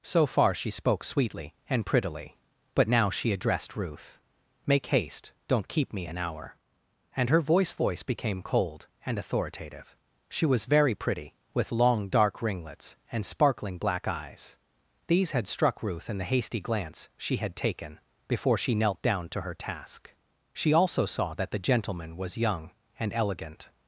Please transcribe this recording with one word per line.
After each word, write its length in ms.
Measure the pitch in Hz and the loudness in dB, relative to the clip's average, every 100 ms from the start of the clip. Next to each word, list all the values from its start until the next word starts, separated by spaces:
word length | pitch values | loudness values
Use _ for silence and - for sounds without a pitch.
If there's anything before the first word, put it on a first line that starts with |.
So 220 | - 170 | 2 2
far 300 | 147 - 113 | 4 4 4
she 160 | 92 117 | 2 -4
spoke 320 | - 131 104 | -2 0 0
sweetly 500 | - - 120 92 78 _ _ | 0 0 0 -2 -10 _ _
and 160 | 127 | -2
prettily. 520 | 107 131 92 76 71 _ _ _ _ | 2 0 0 -6 -10 _ _ _ _
But 160 | - 107 | 2 4
now 220 | 120 101 | 4 2
she 240 | - 120 | 2 0
addressed 420 | 98 117 90 - | 0 0 0 -2
Ruth. 440 | 113 87 71 - - _ _ _ _ | -6 -6 -8 -16 -20 _ _ _ _
"Make 200 | - 143 - | 0 0 2
haste. 460 | 131 78 - - _ - | 0 0 -10 -14 _ 0
Don't 180 | 120 - | 0 2
keep 240 | - 131 | -2 0
me 140 | 101 | -4
an 120 | 85 87 | -6 -4
hour." 380 | 87 78 - - _ _ _ _ _ | -4 -6 -12 -16 _ _ _ _ _
And 140 | - 120 | -2 2
her 120 | 160 | 2
voice 320 | 147 175 190 | 4 2 2
voice 300 | - 113 90 | 0 -2 0
became 400 | - 117 113 95 | -4 -4 -2 -4
cold 440 | - 120 87 78 - _ | 0 0 0 -6 -20 _
and 140 | - 113 | -6 -6
authoritative. 800 | - 117 80 - 76 71 - _ _ _ _ | -2 -4 -4 -8 -12 -12 -18 _ _ _ _
She 160 | - | -2
was 280 | 156 127 - | 2 2 4
very 220 | 151 143 | 4 4
pretty, 400 | 104 - 92 73 _ _ | 2 -2 -2 -6 _ _
with 180 | 123 - | -2 0
long 360 | 113 123 117 98 | 4 4 4 2
dark 340 | 120 104 - | 4 4 2
ringlets 540 | 113 92 80 73 - - _ | -4 -2 -8 -12 -14 -14 _
and 140 | 117 | -4
sparkling 520 | 101 - 147 131 104 92 | -2 4 2 2 -6 -2
black 300 | 104 90 - | -2 0 -2
eyes. 480 | 80 73 - - - _ _ _ _ - | -4 -8 -12 -16 -16 _ _ _ _ 0
These 240 | 175 185 | 2 2
had 160 | 131 104 | 0 -2
struck 360 | - 143 - | 2 0 2
Ruth 260 | 107 85 - | -4 -4 -4
in 80 | 101 | -6
the 140 | 90 | 0
hasty 300 | 123 - 107 | 0 0 -4
glance 480 | 87 110 82 - - _ | -2 -2 -2 -10 -14 _
she 200 | - 131 | -4 -2
had 180 | 104 | -2
taken, 440 | - 120 - 78 78 _ _ - | -2 -2 -2 -10 -12 _ _ -4
before 300 | 117 139 110 | 0 2 2
she 180 | - | 2
knelt 260 | 107 110 95 | 2 2 2
down 260 | 120 98 87 | 0 0 -2
to 120 | 104 | -6
her 140 | 90 | -6
task. 580 | 85 - 82 - - - _ _ _ _ | -8 -8 -8 -10 -14 -16 _ _ _ _
She 180 | - 156 | -2 4
also 340 | 156 180 - | 4 4 2
saw 280 | 101 - 90 | 0 0 -2
that 180 | 80 95 | -2 -4
the 160 | 104 92 | -2 2
gentleman 480 | 123 110 90 80 | 2 0 -6 -6
was 220 | 82 92 110 | -6 -6 -2
young 340 | 113 87 78 _ _ _ | -2 -2 -8 _ _ _
and 140 | 110 | -4
elegant. 580 | 117 104 92 80 - - _ | 0 0 -2 -8 -12 -20 _